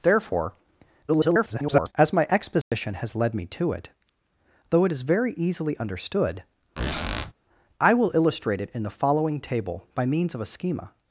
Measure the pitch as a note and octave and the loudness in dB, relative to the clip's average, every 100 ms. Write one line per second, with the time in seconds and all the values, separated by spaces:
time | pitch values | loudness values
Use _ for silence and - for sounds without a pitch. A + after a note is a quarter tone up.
0 | E3 G#3+ - F2 E2 - _ _ _ _ | 4 2 0 -4 -4 -8 _ _ _ _
1 | - D#3 D#3 F3+ A3 - D3 - E3 - | 0 2 4 2 0 -4 0 0 0 2
2 | D#3+ F3+ D3+ G3+ - E3 - G#2+ - G2+ | 2 4 2 0 0 -2 0 -4 -2 -6
3 | A2 A2 A#2 A2 F2+ - F3 F2 - _ | -6 0 0 -2 -6 -4 -2 -2 -8 _
4 | _ _ _ _ _ _ _ E3 F#3 C#3 | _ _ _ _ _ _ _ 2 4 0
5 | B2+ F#3 B3 E3 E3+ F3 D#3 - A2 F#2 | 0 2 0 0 -2 0 -4 -2 -4 -6
6 | - G3+ A#2+ F#2 - _ _ - C#2 D2 | -4 -2 -2 -4 -14 _ _ -4 -2 -2
7 | E2 A1 - _ _ _ _ _ E3 A#3+ | -2 -2 -4 _ _ _ _ _ 4 4
8 | G#3 E3 D#3+ - A#2 G2 G2+ A#2+ G#2 - | 4 4 2 0 -2 -2 -4 -6 -6 -2
9 | C#3 D3+ D#3 D3 - A#2+ F#2+ F2 _ - | 0 2 0 -4 -4 -4 -4 -10 _ -2
10 | B2+ D#3 F3 A#2+ G2+ - F3+ C#3+ - _ | 0 0 -2 -4 -6 -4 -4 -4 -8 _
11 | _ | _